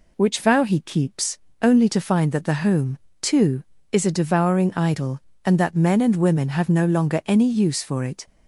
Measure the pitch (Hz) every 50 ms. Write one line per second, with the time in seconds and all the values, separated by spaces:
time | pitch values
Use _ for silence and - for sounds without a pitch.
0 | _ _ _ - 196 208 - - - 220 240 277 269 208 190 151 - - - 160
1 | 139 135 _ - - - - _ - - _ _ - 240 247 240 233 208 - 190
2 | 170 - 190 175 160 147 135 151 160 - 151 143 165 208 190 160 135 131 135 -
3 | - - _ _ - - - 285 214 151 131 131 - _ - - _ _ - 202
4 | 175 190 160 180 165 151 180 170 170 180 180 185 185 185 - - 165 165 156 151
5 | 139 131 131 139 _ - - _ _ 190 185 175 180 170 170 165 165 175 190 214
6 | 254 247 202 170 170 180 165 151 135 139 139 165 175 180 170 165 170 170 170 170
7 | 160 151 156 160 _ - 202 220 240 254 233 220 208 165 143 - - - 143 131
8 | 127 127 135 - - _ _ _ _